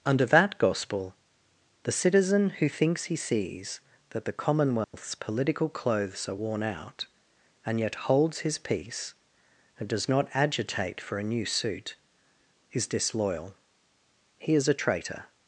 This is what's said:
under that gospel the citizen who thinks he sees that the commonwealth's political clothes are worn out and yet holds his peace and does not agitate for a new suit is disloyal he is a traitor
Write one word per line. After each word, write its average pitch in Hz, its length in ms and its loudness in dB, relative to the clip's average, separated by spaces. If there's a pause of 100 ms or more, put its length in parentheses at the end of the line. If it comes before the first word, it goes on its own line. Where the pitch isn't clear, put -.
under 135 220 4
that 180 320 6
gospel 95 580 0 (680)
the 233 80 -2
citizen 196 640 4
who 156 100 2
thinks 160 360 2
he 170 120 -4
sees 101 680 -4 (280)
that - 160 -8
the 107 60 -2
commonwealth's 139 840 0
political 143 560 -2
clothes 104 580 -2
are 101 80 -4
worn 107 300 -4
out 90 440 -6 (600)
and 113 140 0
yet - 260 -4
holds 147 320 4
his 151 200 -4
peace - 560 -6 (600)
and 104 120 -8
does 107 180 -2
not 135 260 2
agitate 117 680 -2
for - 180 -6
a 104 60 -4
new 110 200 -2
suit - 520 -6 (760)
is 120 160 -4
disloyal 95 720 -2 (800)
he - 180 0
is 143 140 4
a 143 60 4
traitor - 500 -2 (240)